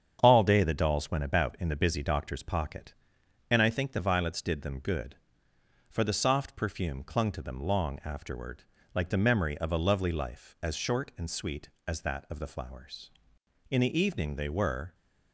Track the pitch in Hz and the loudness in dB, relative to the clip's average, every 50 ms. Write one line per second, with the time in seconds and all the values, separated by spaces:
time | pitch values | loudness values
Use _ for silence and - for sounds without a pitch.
0 | _ _ _ - - 123 127 117 98 95 101 104 92 80 78 71 82 78 76 73 | _ _ _ 6 8 8 8 8 8 6 6 6 6 4 2 2 2 2 2 2
1 | - - 87 78 71 69 - 87 76 60 - - 90 82 76 71 90 85 - 76 | 0 -2 -2 -2 0 2 2 2 2 2 -2 -4 -2 -2 0 2 2 0 0 0
2 | 69 - 76 73 - - 71 - - - 92 85 78 - - - - - _ _ | 0 0 0 0 -2 -4 -10 -8 -6 -2 -2 -2 -2 -4 -8 -14 -16 -16 _ _
3 | _ _ _ _ _ _ _ _ _ _ 123 113 110 110 113 - 135 131 - 95 | _ _ _ _ _ _ _ _ _ _ 4 4 4 4 2 0 -4 -2 -4 -2
4 | 87 98 90 90 87 82 82 - - 87 80 71 67 76 69 65 - 98 92 71 | 0 2 2 2 2 0 -4 -4 -2 -2 -2 -2 -2 -6 -6 -4 -4 -2 -2 -2
5 | 55 60 - _ _ _ _ _ _ _ _ _ _ _ _ _ _ _ - - | -4 -8 -14 _ _ _ _ _ _ _ _ _ _ _ _ _ _ _ -4 -2
6 | 110 101 104 - - 127 135 139 139 - - - 113 98 - - 92 82 67 67 | 0 0 0 0 2 2 2 2 0 -6 -6 -4 -4 -4 -2 -4 -4 -4 -4 -6
7 | 69 - - 113 113 107 90 - 73 - 64 65 71 90 101 98 85 73 67 71 | -10 -4 -2 0 0 0 -2 -4 -8 -8 -8 -6 -2 0 0 0 0 -2 -4 -6
8 | - 76 73 67 - - 67 60 60 64 62 - _ _ _ _ _ _ _ 90 | -8 -8 -10 -8 -8 -8 -8 -8 -8 -10 -12 -14 _ _ _ _ _ _ _ -4
9 | 90 - 110 98 101 120 123 107 82 76 73 - 82 80 85 82 82 98 101 95 | -2 0 2 2 4 4 4 2 2 0 -2 -4 -2 -2 0 0 2 2 2 2
10 | 92 87 82 78 67 62 57 - - - - _ - 82 78 - - - 123 127 | 0 -2 -2 -2 -4 -6 -8 -14 -20 -20 -14 _ -6 -6 -4 -4 -2 -2 -2 -2
11 | 139 - _ - 85 82 - - - 87 71 - - - _ _ _ - 82 - | -4 -8 _ -8 -8 -6 -6 -6 -6 -6 -6 -6 -10 -16 _ _ _ -8 -8 -4
12 | - 76 69 69 - _ 78 76 78 71 - - 64 62 65 64 65 - - - | -4 -6 -6 -6 -10 _ -8 -8 -8 -8 -8 -10 -10 -10 -12 -16 -16 -18 -18 -18
13 | - - _ _ _ _ _ _ _ _ _ _ _ _ 139 123 123 123 - 160 | -18 -20 _ _ _ _ _ _ _ _ _ _ _ _ 0 0 0 2 2 2
14 | 190 208 - - 80 73 71 67 73 71 76 95 104 76 64 65 76 - _ _ | 0 0 0 -2 -4 -4 -2 -4 -4 -4 -2 0 0 0 -2 -4 -8 -10 _ _
15 | _ _ _ _ _ _ | _ _ _ _ _ _